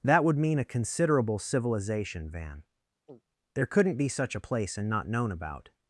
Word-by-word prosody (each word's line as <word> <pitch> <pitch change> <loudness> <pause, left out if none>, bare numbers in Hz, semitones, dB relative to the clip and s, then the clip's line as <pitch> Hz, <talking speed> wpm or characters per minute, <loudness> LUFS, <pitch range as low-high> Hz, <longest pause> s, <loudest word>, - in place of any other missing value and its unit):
"That 145 +7 +7
would 160 -2 +4
mean 155 0 +2
a 130 - 0
considerable 125 -1 +1
civilization, 105 - -2
Van. 75 -2 -12 0.9
There - - +1
couldn't 200 -3 +3
be 140 -1 +1
such 130 -2 -2
a 105 - -6
place 105 0 -3
and 105 +1 -4
not 105 -2 -1
known 115 -2 -1
about." 80 -5 -10
110 Hz, 175 wpm, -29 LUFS, 95-140 Hz, 0.9 s, That